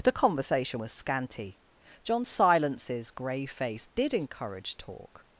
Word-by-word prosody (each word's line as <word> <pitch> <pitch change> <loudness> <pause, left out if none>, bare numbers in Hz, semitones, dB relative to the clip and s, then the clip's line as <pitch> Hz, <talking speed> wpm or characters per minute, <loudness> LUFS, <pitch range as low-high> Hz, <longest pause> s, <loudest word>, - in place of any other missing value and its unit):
The 255 - +6
conversation 130 - +1
was 110 +1 -4
scanty. 125 -7 -4 0.5
John 235 +2 0
Silence's 145 - +4
grave 130 +1 -6
face 120 -5 -4
did 265 +4 0
encourage 100 - -4
talk. - - -16
130 Hz, 120 wpm, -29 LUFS, 115-155 Hz, 0.5 s, The